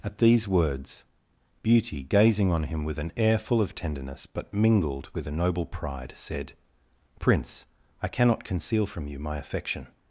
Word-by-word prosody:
At 105 -1 -7
these 115 -1 +6
words, 75 -8 0 0.6
Beauty, 115 -10 +3
gazing 100 - +4
on 80 -2 +1
him 75 0 -4
with 75 0 -4
an 80 +2 -4
air 110 -1 +4
full 110 +1 +1
of 100 - -2
tenderness, 70 -5 -6
but - - -9
mingled 100 -11 +2
with - - -5
a - - -5
noble 85 +2 0
pride, 65 -2 -7
said, 70 -1 -5 0.7
"Prince, - - +2 0.4
I - - -1
cannot 120 -2 +3
conceal 105 +3 +1
from 75 -4 -7
you 70 -1 -9
my 75 0 -4
affection. 70 - -5
85 Hz, 165 wpm, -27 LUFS, 75-110 Hz, 0.7 s, these